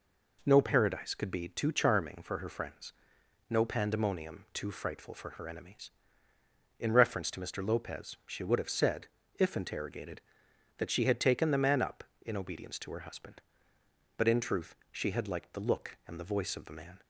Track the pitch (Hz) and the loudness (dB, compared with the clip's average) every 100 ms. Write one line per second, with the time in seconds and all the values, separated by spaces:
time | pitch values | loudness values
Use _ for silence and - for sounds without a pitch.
0 | _ _ _ _ - 139 - 139 107 92 | _ _ _ _ 8 8 8 4 4 2
1 | - - 101 90 85 - 147 - 135 104 | -8 -6 -4 -4 -6 -2 -2 2 4 4
2 | 78 - - 92 90 - 76 - - _ | 0 -10 -6 -6 -6 -6 -8 -8 -20 _
3 | _ _ _ _ _ 113 113 120 104 107 | _ _ _ _ _ 0 2 0 0 0
4 | 107 87 80 85 - - 104 - 92 78 | 0 -2 -8 -12 -12 -6 -6 -4 -6 -6
5 | - 85 - - 82 82 87 104 - _ | -12 -12 -12 -10 -10 -10 -12 -18 -18 _
6 | _ _ _ _ _ _ _ _ 117 117 | _ _ _ _ _ _ _ _ 4 6
7 | 120 - 85 - 90 - 98 117 - 80 | 6 4 -6 -6 -8 -4 0 0 0 -10
8 | - - - - 92 113 - - 135 80 | -10 -16 -12 -8 0 0 0 2 2 2
9 | - _ _ - 190 - 90 80 76 78 | -10 _ _ -2 0 0 -4 -6 -6 -8
10 | 78 80 _ _ _ _ _ - - - | -10 -12 _ _ _ _ _ -6 -2 2
11 | 120 117 135 127 160 139 135 143 92 - | 2 4 4 4 2 2 4 2 0 -6
12 | - _ - 104 92 82 90 - - 85 | -20 _ -6 -4 -6 -10 -10 -10 -8 -8
13 | 82 - - - _ _ _ _ _ _ | -10 -14 -16 -18 _ _ _ _ _ _
14 | _ - 110 120 - 95 82 - _ - | _ 2 4 4 2 -2 -2 -16 _ -4
15 | 107 104 104 87 - - 107 113 - - | -2 -2 -2 -4 -4 -4 0 0 -2 -16
16 | - 82 87 101 92 - - 78 82 92 | -12 -10 -2 -2 -2 -6 -10 -14 -14 -18